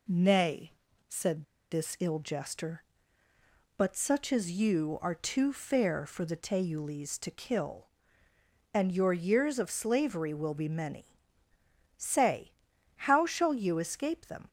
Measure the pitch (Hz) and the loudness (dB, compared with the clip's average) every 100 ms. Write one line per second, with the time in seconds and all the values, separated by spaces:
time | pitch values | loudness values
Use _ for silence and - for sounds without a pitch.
0 | - 175 180 196 170 - 165 _ _ _ | 0 4 6 6 4 -2 -12 _ _ _
1 | _ - 185 160 147 _ _ 165 156 - | _ -2 0 -2 -8 _ _ -4 -4 -2
2 | 180 156 151 147 139 - 160 165 _ _ | -2 -2 -4 -6 -6 -8 -8 -8 _ _
3 | _ _ _ _ _ _ _ - 190 - | _ _ _ _ _ _ _ 0 0 0
4 | - 285 - 254 175 180 220 170 151 156 | 0 0 2 -2 0 0 2 2 0 -2
5 | 175 165 - - 277 269 - 269 196 156 | -4 -4 -4 0 0 -2 0 2 2 0
6 | 147 - 165 165 - 190 180 156 147 147 | -6 -6 -6 -6 -2 -2 -2 -4 -6 -8
7 | 143 - - - - 220 143 90 _ _ | -8 -8 -10 -12 -2 -2 -2 -8 _ _
8 | _ _ _ _ _ _ _ 208 190 180 | _ _ _ _ _ _ _ 0 2 4
9 | 190 180 175 226 294 254 180 - 226 247 | 2 2 2 2 2 -2 -4 -4 0 2
10 | 294 180 156 151 151 151 156 160 151 - | 0 -2 -4 -2 -4 -2 -4 -2 -6 -8
11 | - _ _ _ _ _ _ _ _ _ | -16 _ _ _ _ _ _ _ _ _
12 | - - 233 135 - _ _ _ _ _ | -2 4 4 2 -8 _ _ _ _ _
13 | - 285 339 - 339 262 190 165 170 - | 4 4 4 2 0 2 0 0 -2 -4
14 | 285 330 - - - | -4 -4 -10 -14 -12